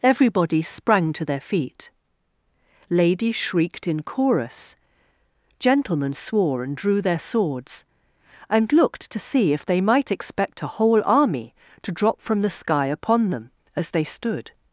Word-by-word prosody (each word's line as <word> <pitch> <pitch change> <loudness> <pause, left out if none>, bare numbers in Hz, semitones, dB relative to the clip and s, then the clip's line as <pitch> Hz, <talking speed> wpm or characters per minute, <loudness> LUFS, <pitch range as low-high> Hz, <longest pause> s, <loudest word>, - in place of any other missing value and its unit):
Everybody 220 - +4
sprang 170 -1 +1
to 160 - -5
their 145 -2 -3
feet 145 -2 -5 1.0
ladies 180 +6 +2
shrieked 170 0 -1
in 155 -2 -2
chorus, 265 - -1 0.8
gentlemen 220 - +2
swore 145 - 0
and 135 +3 -6
drew 200 +6 +1
their 180 -4 +1
swords, 155 - -2 0.6
and 220 +4 +2
looked 325 - +3
to - - -4
see 210 - +2
if 150 - -5
they 180 -1 +1
might 230 +5 +3
expect 195 0 -3
a - - -3
whole 220 -1 +3
army 145 - +2 0.3
to 200 - -3
drop 210 +6 +1
from 220 -2 -1
the 210 - +1
sky 150 -6 0
upon 220 +9 +1
them, 120 -6 -6 0.3
as 170 -2 -2
they 165 -2 +1
stood. 220 +8 -5
185 Hz, 145 wpm, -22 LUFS, 155-225 Hz, 1.0 s, Everybody